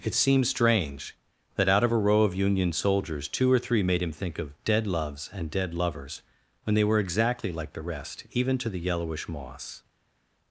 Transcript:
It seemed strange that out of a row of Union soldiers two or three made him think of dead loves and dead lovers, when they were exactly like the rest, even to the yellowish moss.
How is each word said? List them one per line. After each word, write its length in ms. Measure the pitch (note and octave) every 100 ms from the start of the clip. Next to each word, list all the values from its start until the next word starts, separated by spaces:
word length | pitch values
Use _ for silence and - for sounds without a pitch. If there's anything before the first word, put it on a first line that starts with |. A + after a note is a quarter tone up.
It 120 | A#2
seemed 320 | - - C3+ B2
strange 680 | - A#2 A2 D2+ C#2 - - _ _ _ -
that 120 | F#2
out 140 | G2
of 100 | A#2
a 40 | A#2
row 260 | G#2 G#2+
of 120 | G#2
Union 380 | F#2 G2 G2 F2+
soldiers 560 | D#2+ G2+ G2 F#2+ D2+ D2
two 240 | - B2+
or 60 | B2+
three 240 | - A#2
made 200 | F#2 F2+
him 100 | F2
think 260 | D#2 F2+ E2
of 160 | D2 -
dead 220 | - G#2+ G#2+
loves 420 | E2+ D#2 C#2+ -
and 200 | G2 D#2+
dead 240 | F#2+ F#2
lovers, 480 | E2+ F2 D2+ C2+ - _ _ _ _
when 100 | -
they 100 | G#2+
were 160 | G#2 A2
exactly 520 | F#2+ F2 A#2 B2 G2
like 220 | E2 D2
the 80 | -
rest, 420 | D#2+ D2+ - - -
even 240 | B2 B2+ C3
to 140 | A#2
the 100 | F#2
yellowish 480 | F2 F2 E2 D#2 -
moss. 540 | D#2 C2 C2+ - - _ _ _ _ _ _ _